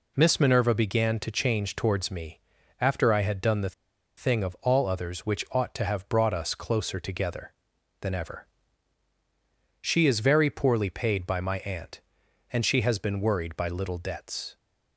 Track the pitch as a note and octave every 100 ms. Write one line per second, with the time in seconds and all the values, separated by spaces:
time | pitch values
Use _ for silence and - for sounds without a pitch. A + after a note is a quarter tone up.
0 | _ - D#3+ - C#3 B2+ A#2 A2 G#2+ A2+
1 | A2+ A2 - - B2+ A2 G2+ - A2+ G2+
2 | - F2+ D#2+ - _ _ _ _ C3 -
3 | B2 G#2 G2+ G2+ A2+ G#2+ F#2+ - _ _
4 | _ - C3+ A#2 F#2+ - B2+ C3 G#2 F#2
5 | F2 F2+ - G#2 - B2 - - G2 G2+
6 | - A2+ A2+ F#2 E2 - - A2+ - F#2
7 | - F#2 F#2 - - _ _ _ _ _
8 | G2 F#2 E2 - - _ _ _ _ _
9 | _ _ _ _ _ _ _ _ - E3+
10 | D#3 A2 A#2+ D3+ D3+ - C3+ A#2 G2 -
11 | A#2 G2 F2+ F2+ F#2 F#2+ G2+ F2 E2 -
12 | _ _ _ _ _ A#2+ A2 C3+ A2+ G#2+
13 | G#2 G2+ G#2+ G2 E2 - F2 F2+ F#2+ F2
14 | F#2 E2 - - - - _ _ _